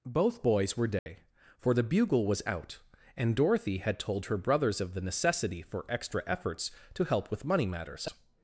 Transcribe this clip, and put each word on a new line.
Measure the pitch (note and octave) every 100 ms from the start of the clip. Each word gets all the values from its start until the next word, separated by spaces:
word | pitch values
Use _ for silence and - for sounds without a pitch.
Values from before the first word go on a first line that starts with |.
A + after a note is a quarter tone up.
Both | C3 B2+ G#3+ A#3
boys | B2+ G#2 G2
were | - A#2
day, | G2 - E2 _ _ - _
for | B2
the | B2
Bugle | A2+ F3 A3+ C3+ G#2
was | G2+ -
out, | F2+ - - - - - -
and | A#2 A2+
Dorothy | D#3 A3+ - F#2+
had | G#2+ F#2+
told | - G2+ -
her | G#2
brothers | F#2 D3 B2+ G2
of | F#2
the | F#2
necessity | F2+ - E3 E3+ G#2 E2+
for | - F#2 -
extra | A#2+ - G#2
efforts | - F2+ - E2 - - -
to | -
help | E3+ G#2+ -
with | G#2
money | C#3+ F#3+ G2+
matters. | E2+ E2 - - - _ _